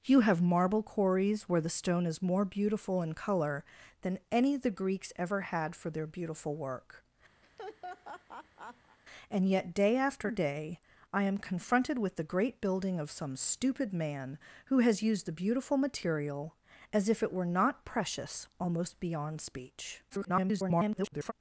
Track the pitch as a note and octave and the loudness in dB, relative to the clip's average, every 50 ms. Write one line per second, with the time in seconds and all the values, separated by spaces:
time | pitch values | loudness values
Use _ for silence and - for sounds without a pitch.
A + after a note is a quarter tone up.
0 | _ - C4 C#4 G#3 A3+ F#3 E3 F3 F3 F3 F3 F3+ F#3 G#3 A3 G#3+ - - A3 | _ 8 8 8 8 8 6 6 4 4 4 4 4 4 2 0 -2 -2 0 2
1 | G3 F#3+ F#3 F#3+ G3 G3+ G#3+ G#3 - - F3+ E3+ D#3 E3+ - - - F#3+ F3 F3 | 2 4 4 4 2 2 0 -2 0 0 2 2 2 0 -6 -2 0 0 2 2
2 | F3 E3 D#3 - F#3+ F3 F3+ F#3+ G#3 F#3+ - G3+ G3+ G#3 A3 G#3 - - F#3 F#3 | 0 0 -2 -2 0 0 2 2 0 0 -2 -2 0 0 0 -2 -2 -2 -2 0
3 | E3+ D#3+ D#3 - - - G3+ F3+ D3+ D3 C#3+ C#3+ - - - - - - _ _ | -2 -2 -6 -6 -2 0 0 2 2 0 -2 -4 -8 -12 -20 -20 -20 -20 _ _
4 | - F#3 F#3 - _ _ A3+ A#3 B3+ C#4 C#4+ C4+ - B3+ F#3 - F#3+ F#3+ G3 F#3+ | -4 -4 -4 -4 _ _ 2 2 2 2 0 0 -2 -2 -2 0 -2 -2 -2 -2
5 | - - - - F3 E3+ G3+ G3 F3+ - - E3 D#3 D#3 E3+ - - E3+ D3+ D#3 | -6 -12 -6 -6 -4 -2 -2 -4 -2 -2 -2 -2 -2 -2 -6 -8 -8 -6 -6 -6
6 | D#3 D#3 - F3+ E3+ E3 D#3 - - D#3 D3 D#3+ D3+ C3+ B2+ A#2 _ _ - - | -6 -6 -6 -8 -8 -8 -8 -8 -6 -6 -6 -6 -6 -8 -8 -10 _ _ -20 -20
7 | _ _ _ _ _ - _ _ _ _ _ - G#4 G4+ A4 _ - F4+ F#4 F#4+ | _ _ _ _ _ -20 _ _ _ _ _ -14 -14 -14 -12 _ -14 -14 -14 _
8 | _ - D4+ F#4 _ _ - C4 D#4+ _ _ - F#3 A3+ B3 _ _ _ - _ | _ -14 -14 -14 _ _ -16 -16 -16 _ _ -16 -16 -16 -16 _ _ _ -20 _
9 | _ - - - - _ - G3 F#3 F#3+ F#3+ F#3+ - F3+ E3+ G3+ G3+ G#3 A#3+ C4 | _ -20 -20 -20 -14 _ 0 0 2 4 2 2 0 -2 0 2 4 4 4 4
10 | C4+ C#4 C#4 - - G3+ A#3 G3+ E3 C#3 C#3+ D3+ D#3 D#3 F3 - _ _ - - | 0 0 -2 -2 -6 -4 -2 0 -2 -2 -2 -4 -8 -8 -10 -12 _ _ -20 -20
11 | - _ - G3 G3+ G3 G3 G3+ - - F#3+ F3 - - A#3+ B3 B3 - D4+ B3 | -16 _ -2 0 0 2 0 -2 -4 -4 -6 -6 0 2 2 4 4 2 0 0
12 | G#3 F#3 - - D#3 D3 - F#3 G#3 C4+ - _ - G3 F#3 F#3+ F#3 F#3+ F3+ E3+ | 0 -2 -2 -4 -6 -2 0 2 2 0 -2 _ -2 0 0 0 0 -2 -2 -2
13 | D3 D3 - - E3+ C#3 C3 - - - - - A#3+ C4+ C4 - C#4 G#3 F#3+ E3+ | -4 -6 -6 -8 -6 -6 -6 -6 -4 -4 -2 0 0 0 0 0 -4 -2 -2 -2
14 | D#3+ D3+ C#3+ C#3 C3 C3 C#3+ - - - - - - - C4+ B3+ A#3 A#3+ G#3+ F#3 | -2 -2 -4 -6 -8 -10 -10 -12 -16 -20 -20 -20 -4 2 4 6 6 6 4 4
15 | G#3+ A3 A3 F#3 - - D#3+ D#3 F#3 G#3 A#3+ C4+ - - D4 C4+ C#4 C#4 - - | 2 0 0 0 -2 -6 -6 -2 -2 0 0 0 0 0 2 2 2 0 -2 -2
16 | - E3+ D#3 D3+ D3 D3 C#3+ C#3+ D3 D#3+ _ _ _ _ - - - _ - G#3+ | 0 0 0 0 -2 -4 -6 -6 -8 -10 _ _ _ _ -20 -20 -14 _ 0 2
17 | F#3+ G#3+ A3 - A3 - - F#3 F3+ F3 F3 F3+ G3+ C4 - - _ - - B3 | 4 4 2 2 0 -2 0 -2 -2 0 2 4 4 2 2 -4 _ -4 -4 -2
18 | F3+ - - - C3+ - - - - - _ _ F3+ F3+ E3+ E3 F3+ - - _ | -2 -2 -4 -8 -8 -8 -10 -14 -14 -16 _ _ -4 -2 0 -2 -2 -4 -6 _
19 | F#3 E3+ E3 D3+ D3 D3+ D#3 D3+ - - _ C3+ B2+ - _ - - - - - | -6 -4 -4 -4 -4 -6 -6 -8 -10 -12 _ -12 -14 -14 _ -14 -12 -12 -14 -16
20 | _ _ - G3 - - F3+ F#3 F#3 F#3+ G#3+ F#3 F#3+ F#3 F3 E3+ D#3+ D#3+ - - | _ _ -6 -6 -2 0 0 2 2 2 0 0 2 2 4 4 4 2 0 -2
21 | F#3+ - - D3 D3 - - _ | -4 -4 -4 -8 -8 -8 -8 _